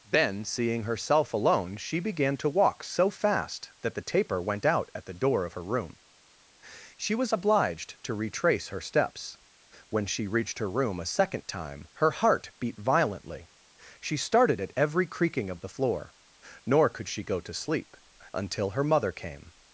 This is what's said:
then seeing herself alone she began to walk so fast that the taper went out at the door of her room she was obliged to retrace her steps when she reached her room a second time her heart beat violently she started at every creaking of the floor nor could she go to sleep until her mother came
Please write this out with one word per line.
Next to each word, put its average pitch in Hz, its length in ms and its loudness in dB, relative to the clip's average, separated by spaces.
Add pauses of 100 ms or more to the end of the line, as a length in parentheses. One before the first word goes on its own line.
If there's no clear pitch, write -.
then 110 380 2
seeing 117 400 0
herself 135 460 2
alone 107 460 2
she 156 220 -4
began 156 380 0
to 151 120 0
walk 160 340 2
so 196 280 2
fast - 580 -2 (120)
that 113 120 -2
the - 80 -6
taper 107 400 0
went 104 240 -2
out 143 300 2
at 101 100 -8
the 95 80 -10
door 107 320 0
of 85 80 -8
her 90 100 -8
room 95 360 -4 (960)
she - 160 -4
was 240 180 0
obliged 180 720 0
to 117 140 -4
retrace 110 540 0
her 92 120 -6
steps - 560 -2 (520)
when 107 180 0
she 104 200 -4
reached 110 300 0
her 104 140 -2
room 104 280 -2
a 85 60 -6
second 190 420 0
time 76 400 -10 (100)
her 156 120 4
heart 202 480 2
beat 117 220 -4
violently 107 720 0 (480)
she - 180 -4
started 202 420 4
at 95 160 -6
every 151 300 2
creaking 143 460 -2
of 87 100 -8
the - 80 -10
floor 117 460 -2 (500)
nor 139 240 4
could - 220 -6
she - 120 -6
go 92 200 -2
to - 100 -12
sleep - 460 -4 (340)
until 98 380 -2
her 127 140 0
mother 143 280 2
came 73 400 -12 (220)